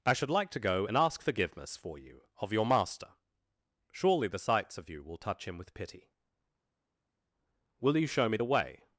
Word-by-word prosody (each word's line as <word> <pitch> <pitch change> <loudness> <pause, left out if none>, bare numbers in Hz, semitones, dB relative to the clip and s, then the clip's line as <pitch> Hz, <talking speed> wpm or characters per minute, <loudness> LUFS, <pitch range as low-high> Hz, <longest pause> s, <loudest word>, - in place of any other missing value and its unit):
I 125 - +6
should 145 +3 -2
like 200 +1 +2
to - - -6
go 95 -1 0
and 110 +5 -3
ask 160 +2 +3
forgiveness - - -3
for 75 - -12
you 65 -2 -21 0.2
of 105 0 -6
your 110 0 +2
master. 130 +1 +1 0.8
Surely 185 -3 +2
the - - -7
sights - - 0
of - - -13
you 75 -2 -13
will 85 +2 -13
touch - - -7
him 90 -2 -10
with 90 0 -17
pity. - - -13 1.7
Will 140 +5 +3
you 160 0 +3
show 130 -4 +1
me 110 - 0
the 120 - -1
way?" 140 +4 0
120 Hz, 195 wpm, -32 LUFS, 95-145 Hz, 1.7 s, I